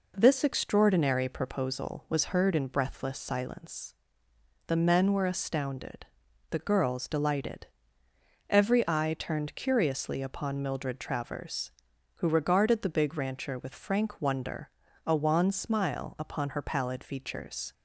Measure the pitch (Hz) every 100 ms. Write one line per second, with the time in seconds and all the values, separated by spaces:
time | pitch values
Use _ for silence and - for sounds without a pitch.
0 | _ - 226 269 277 - - 202 214 185
1 | 143 127 127 - 131 - 131 135 - -
2 | - 156 - 180 190 165 135 143 131 -
3 | 135 135 - 127 127 - 165 - - _
4 | _ _ _ _ _ _ - 165 170 175
5 | 190 196 185 180 - 156 139 131 - -
6 | - _ _ _ _ 165 - 202 131 127
7 | - 147 147 143 - - - _ _ _
8 | _ _ _ _ - 202 208 240 196 156
9 | 156 160 - 156 147 - - 262 156 135
10 | - 139 135 - 143 143 139 135 135 127
11 | - 127 123 - - - - _ _ _
12 | _ _ 170 160 151 185 214 226 180 156
13 | 151 170 135 131 - 127 131 - - 202
14 | 214 - 143 135 127 - 143 _ _ _
15 | - 160 151 160 185 196 - 220 175 123
16 | - - - - 143 143 - 143 127 127
17 | - 135 - - - - - _